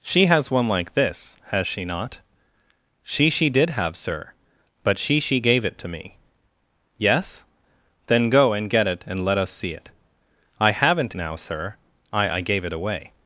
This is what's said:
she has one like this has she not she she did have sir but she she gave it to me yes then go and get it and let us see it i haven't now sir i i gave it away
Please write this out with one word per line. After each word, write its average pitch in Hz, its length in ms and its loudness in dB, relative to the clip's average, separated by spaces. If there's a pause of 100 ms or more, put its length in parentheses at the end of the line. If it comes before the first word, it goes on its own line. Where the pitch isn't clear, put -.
she 185 240 2
has 165 260 2
one 127 160 2
like 92 260 -2
this - 440 -2 (120)
has 95 180 -2
she 95 180 -8
not 87 360 -8 (800)
she - 260 0
she 156 200 0
did 139 220 2
have 87 240 -2
sir - 380 -8 (500)
but 98 140 2
she 147 220 0
she 135 200 -2
gave 120 240 4
it - 160 -4
to - 80 -10
me 85 300 -12 (800)
yes 113 480 0 (640)
then 117 220 4
go 127 240 6
and 104 160 -4
get 110 180 2
it 90 200 -4
and 95 160 -4
let 98 140 2
us 95 140 -2
see 87 220 -6
it - 180 -16 (680)
i 107 120 4
haven't 139 440 0
now 82 200 -6
sir 80 400 -8 (380)
i 104 160 0
i 87 120 -2
gave 92 240 -2
it 85 80 -4
away 98 400 -6 (120)